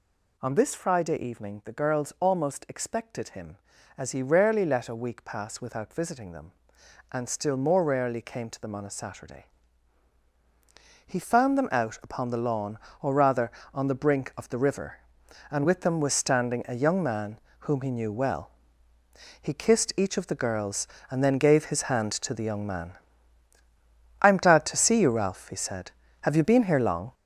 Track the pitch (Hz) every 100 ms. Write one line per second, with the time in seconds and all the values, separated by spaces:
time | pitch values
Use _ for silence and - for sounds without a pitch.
0 | _ _ _ _ 131 147 285 - 202 180
1 | 170 156 123 113 104 104 113 117 147 151
2 | 143 - 185 185 143 - - - - 226
3 | - - 110 98 82 87 _ _ _ -
4 | 135 135 131 170 214 220 175 127 117 117
5 | 123 - - 110 107 - 117 113 104 -
6 | 165 135 95 80 80 _ _ _ - -
7 | _ 127 120 - 151 131 139 185 156 131
8 | 123 117 - 123 113 - 110 101 101 -
9 | 107 - - 69 _ _ _ _ _ _
10 | _ _ _ _ _ _ _ - _ -
11 | _ 180 - 233 269 277 262 127 113 -
12 | - - 123 117 120 110 104 110 - -
13 | 147 139 135 127 117 - - 143 135 127
14 | 147 139 127 - - 123 139 135 76 -
15 | _ _ _ - - 147 143 185 180 165
16 | 143 - - 127 123 120 - 123 147 190
17 | 151 107 104 113 _ _ - 139 135 120
18 | 110 104 135 78 - _ _ _ _ _
19 | _ - - - - 147 - 226 - -
20 | 196 - 180 151 123 110 101 101 - -
21 | - 131 139 135 147 151 - 147 - 123
22 | 107 - - 117 110 104 104 90 85 -
23 | _ _ _ _ _ _ _ _ _ _
24 | _ - 202 190 185 156 - - - 226
25 | 156 113 95 90 - - - 95 - _
26 | _ _ - 156 156 247 196 143 110 85
27 | 113 _